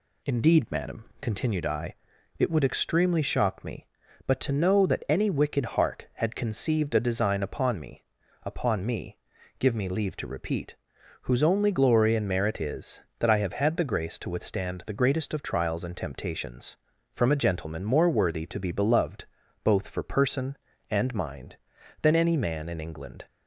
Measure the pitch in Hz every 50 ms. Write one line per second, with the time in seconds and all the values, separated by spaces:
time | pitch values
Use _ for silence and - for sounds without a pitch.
0 | _ _ _ _ _ - 123 120 113 160 170 156 117 - - 76 67 62 62 -
1 | - - - - - 117 104 - - 120 104 90 76 76 78 76 82 - - _
2 | _ _ _ _ _ _ _ - - - 165 156 139 131 - - - - - 170
3 | 180 180 175 165 143 - - 135 107 95 - - - 87 60 - _ _ _ _
4 | _ _ - _ - - 131 - - - 139 143 165 185 202 202 196 160 127 -
5 | - - 151 190 214 214 170 139 151 147 - 143 123 104 - - 87 73 - -
6 | - - _ - 117 113 - - 123 113 107 - - - 156 156 151 143 - 143
7 | 120 123 117 113 117 101 101 98 101 - - - 131 127 113 85 73 55 - -
8 | _ _ _ _ _ _ _ _ - 101 - - - 120 110 98 92 117 123 92
9 | 60 - - _ _ _ _ _ - _ _ _ - 127 117 110 98 90 92 107
10 | 107 95 - - - 62 65 - - - 139 101 - - - _ _ _ _ _
11 | - - - _ _ - 127 120 147 160 190 208 208 208 185 135 135 127 117 113
12 | 110 110 113 110 107 98 92 92 98 107 107 - 80 73 73 67 - - - -
13 | _ _ _ _ - 113 110 104 104 90 - - 139 156 165 170 165 123 107 85
14 | 80 82 - - - - 87 87 - - - 101 92 92 92 90 - - 101 110
15 | 127 131 143 165 156 - - 151 - - - 87 85 82 82 85 87 87 87 -
16 | - 78 65 - - 90 80 - - 64 60 60 - - - _ _ _ _ _
17 | _ _ _ - 123 127 147 143 127 107 90 - - 80 80 82 95 107 123 151
18 | 175 175 143 110 98 85 78 82 80 - - 98 95 90 82 - 101 107 117 110
19 | 85 73 90 - - _ _ _ _ _ _ _ _ 110 104 98 - - - -
20 | - - - 139 139 - - 135 127 135 139 _ _ _ _ _ _ _ 107 101
21 | 117 131 117 104 82 69 69 69 65 87 - _ _ _ _ _ - - - _
22 | - 156 160 165 165 170 170 151 110 85 82 78 78 82 85 80 78 82 80 78
23 | 69 64 - - - _ _ _ _